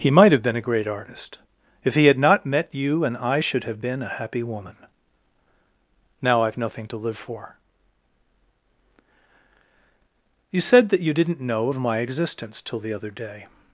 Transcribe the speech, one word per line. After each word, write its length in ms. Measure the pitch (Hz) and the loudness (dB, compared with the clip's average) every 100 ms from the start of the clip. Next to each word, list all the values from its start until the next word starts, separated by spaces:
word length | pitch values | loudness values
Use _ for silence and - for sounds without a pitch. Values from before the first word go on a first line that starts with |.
He 80 | 143 | 6
might 220 | 151 208 | 8 8
have 100 | 143 | 6
been 140 | 117 | 2
a 60 | 117 | -2
great 260 | 120 113 104 | -2 -2 -2
artist 500 | 101 101 - - - _ _ _ _ | -8 -12 -16 -18 -20 _ _ _ _
if 100 | 131 | -2
he 140 | 151 147 | 6 6
had 100 | 131 | 6
not 260 | 147 202 | 2 2
met 260 | 139 139 170 | -2 -4 -4
you 320 | 139 139 156 | -4 -2 0
and 120 | 147 120 | -2 -2
I 220 | 123 143 | -2 -2
should 280 | 156 127 117 | -2 -4 -6
have 160 | 110 | -8
been 240 | 120 131 | -8 -6
a 40 | 110 | -8
happy 360 | - 113 123 | -8 -8 -6
woman. 320 | 117 110 90 - - _ _ _ _ _ _ _ _ _ _ _ _ _ | -6 -10 -12 -20 -20 _ _ _ _ _ _ _ _ _ _ _ _ _
Now 220 | 127 120 | 2 2
I've 120 | 113 123 | 2 -2
nothing 300 | 113 - 110 | -8 -8 -12
to 60 | 110 | -6
live 220 | 113 107 | -6 -8
for.... 380 | - 113 98 _ _ _ _ _ _ _ _ _ _ _ _ _ _ _ _ _ _ _ _ _ _ _ _ _ _ _ _ _ _ | -12 -14 -14 _ _ _ _ _ _ _ _ _ _ _ _ _ _ _ _ _ _ _ _ _ _ _ _ _ _ _ _ _ _
You 80 | 185 | 0
said 300 | - 247 214 | 6 6 6
that 100 | 185 | 0
you 140 | 160 | 2
didn't 260 | 147 165 156 | 0 0 -2
know 300 | 127 113 120 | -4 -2 -2
of 100 | 135 | -2
my 220 | 123 113 | -2 -2
existence 600 | 120 131 170 - - - | -2 -4 -4 -6 -12 -12
till 200 | - 113 | -10 -8
the 120 | 110 | -6
other 160 | 104 104 | -8 -10
day. 380 | 101 110 104 104 _ _ | -10 -12 -14 -20 _ _